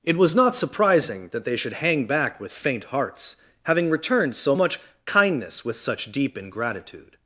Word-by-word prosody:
It 165 0 +1
was 180 -3 +5
not 250 -1 +4
surprising 170 - +3
that - - -7
they 120 - -2
should 115 - -3
hang 160 -4 0
back - - -1
with - - -12
faint - - -4
hearts, - - -3 0.3
having 165 0 +1
returned 160 - +1
so 140 +3 +3
much 180 +1 +1 0.3
kindness 195 - +1
with 115 -1 -5
such 115 -1 -2
deep 140 +3 -3
ingratitude. 105 +3 -9
160 Hz, 175 wpm, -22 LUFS, 120-185 Hz, 0.3 s, was